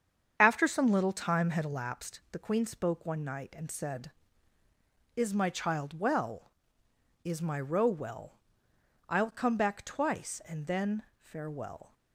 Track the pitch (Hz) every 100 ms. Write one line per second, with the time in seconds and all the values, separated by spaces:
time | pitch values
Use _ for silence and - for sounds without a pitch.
0 | _ _ _ _ 214 - 320 - 262 196
1 | 190 190 - 170 170 165 151 139 120 127
2 | - - _ 170 - 214 226 - 175 165
3 | 165 160 143 139 135 - 151 - 151 131
4 | 143 _ _ _ _ _ _ _ _ _
5 | _ - 233 202 185 - 170 160 143 160
6 | 214 294 117 104 - _ _ _ _ _
7 | _ _ 170 160 165 143 139 175 233 165
8 | 117 113 - _ _ _ _ _ _ _
9 | - 175 226 - 247 226 202 - - -
10 | 302 - - - - 160 147 185 202 214
11 | - _ - 160 156 143 110 - - _
12 | _